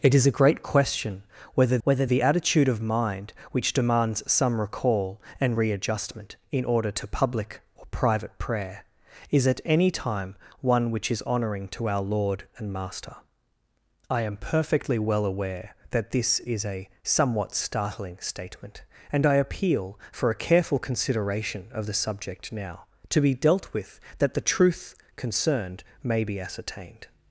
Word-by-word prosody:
It 135 -1 +7
is 135 -2 +7
a 140 0 +3
great 140 +3 +6
question 110 -8 +1 0.3
whether 130 -1 +4
whether 135 0 +3
the 125 0 +3
attitude 160 -5 +4
of 115 -3 0
mind 110 -3 -2 0.2
which 125 - +1
demands 120 -4 +2
some 120 -4 +4
recall 105 -2 -1 0.2
and 125 -4 +2
readjustment 110 -1 -2 0.2
in 130 -4 -1
order 115 -3 +1
to 105 -1 -4
public 115 -2 -2 0.2
or - - -21
private 110 -3 0
prayer 100 -5 -5 0.5
is 140 -3 +4
at 130 - +2
any 170 +3 +4
time 100 - -4 0.2
one 120 -2 +2
which 110 -1 -2
is 115 -4 -1
honouring 105 -5 -2
to 115 +4 -4
our 100 -1 0
Lord 100 -1 -1
and 105 -4 -7
Master. 95 -1 -8 0.9
I 115 - +1
am 105 -2 -4
perfectly 140 +3 0
well 105 -1 +1
aware 95 -2 -5
that 115 -1 -1
this 125 -1 +3
is 115 -3 -3
a 95 -1 -7
somewhat 120 -9 +2
startling 100 -3 -3
statement, - - -9 0.3
and 145 +1 +3
I 145 -1 +6
appeal 140 - 0
for 120 - 0
a 110 - -3
careful 170 -5 +4
consideration 105 -5 -2
of 110 -4 -5
the 105 - -5
subject 100 -4 -3
now 100 -6 -9 0.3
to 155 - +5
be 140 -1 +4
dealt 155 +9 +2
with - - -6 0.2
that - - +2
the - - -1
truth 180 -2 +3 0.2
concerned, 115 - -1 0.2
may 115 -3 +1
be 100 -2 -5
ascertained. 95 -1 -10
110 Hz, 155 wpm, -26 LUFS, 100-130 Hz, 0.9 s, It